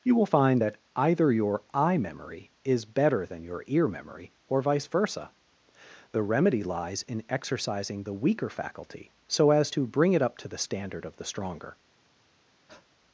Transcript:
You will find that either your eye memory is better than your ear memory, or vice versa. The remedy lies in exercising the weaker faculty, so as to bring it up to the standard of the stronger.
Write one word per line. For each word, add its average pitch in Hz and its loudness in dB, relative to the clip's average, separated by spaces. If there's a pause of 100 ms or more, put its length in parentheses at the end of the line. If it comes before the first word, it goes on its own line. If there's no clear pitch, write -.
You 123 6
will 226 6
find 135 6
that 107 0 (180)
either 156 4
your 104 2 (100)
eye 160 2
memory 80 -8 (120)
is 120 0
better 120 2
than 82 -12
your 85 -8
ear 156 2
memory, 80 -10 (160)
or 135 0
vice 143 0
versa. - -6 (800)
The 110 -2
remedy 117 2
lies 87 -6
in 113 -8
exercising 104 -6
the 101 -8
weaker 127 0
faculty, - -12 (160)
so 151 4
as 147 4
to 139 -2
bring 151 2
it 160 4
up 120 0
to 107 -14
the - -10
standard 95 -6
of - -12
the - -12
stronger. 90 -8 (1400)